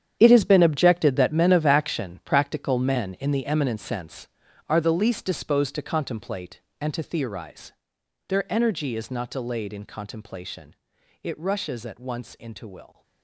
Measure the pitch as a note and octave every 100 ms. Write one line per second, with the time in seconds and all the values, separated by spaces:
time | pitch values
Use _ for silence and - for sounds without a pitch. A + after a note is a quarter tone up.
0 | _ _ A3 A#3 F3+ F#3+ E3+ D3 F3 F3
1 | D3+ C3 B2+ D#3 F3 F3+ D3+ C#3+ - -
2 | F#2 F2+ - C#3+ C#3+ C#3+ - B2 C3 C3
3 | F#2+ F#2 C#3 C#3 C3+ D3+ C#3 A2 - G#2
4 | E2 - - _ _ _ - E3 E3 E3
5 | A3 A3+ - F3 - C#3+ C#3+ - - D#3+
6 | D3 A2 - G2 F2+ - _ _ D3+ D#3
7 | - E3 B2+ F#2+ D#2 - - _ _ _
8 | _ _ _ G3 - G#3 A#3 E3+ C#3+ A2+
9 | A2 B2 A#2+ C3+ A#2+ A#2+ G#2 G2+ G#2 -
10 | G#2 A2 - F#2 F2+ - D2+ _ _ _
11 | _ _ E3+ D#3 F3 G3 - A#2+ A2+ G#2
12 | B2+ B2 B2 - A#2 A2 A2 F2+ B1+ _
13 | _ _